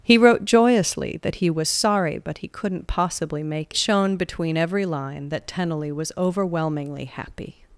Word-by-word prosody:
He 235 -1 +8
wrote 235 -3 +7
joyously 230 -4 +3
that - - -4
he 180 - 0
was 160 -1 0
sorry, 200 -8 +2
but 150 - -9
he - - -10
couldn't 190 -5 -7
possibly 165 -4 -3
make 155 0 -6
shone 195 -2 +2
between 170 -3 -3
every 190 +5 0
line 140 -3 -7
that 155 - -6
Tennelly 160 -5 -4
was 155 +2 -5
overwhelmingly 165 -7 -2
happy. 130 - -13
170 Hz, 160 wpm, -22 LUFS, 155-195 Hz, -, He